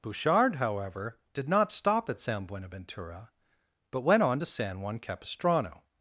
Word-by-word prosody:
Bouchard, 160 - +3
however, 105 -2 -5
did 140 -1 -6
not 205 +4 +4
stop 215 +2 +1
at - - -4
San 105 -5 -4
Buenaventura, 95 0 -12 0.6
but 130 - -4
went 210 - +6
on 125 +2 +2
to 170 - -4
San 95 - -3
Juan 105 +3 -6
Capistrano. 165 +6 -2
115 Hz, 150 wpm, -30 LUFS, -, 0.6 s, went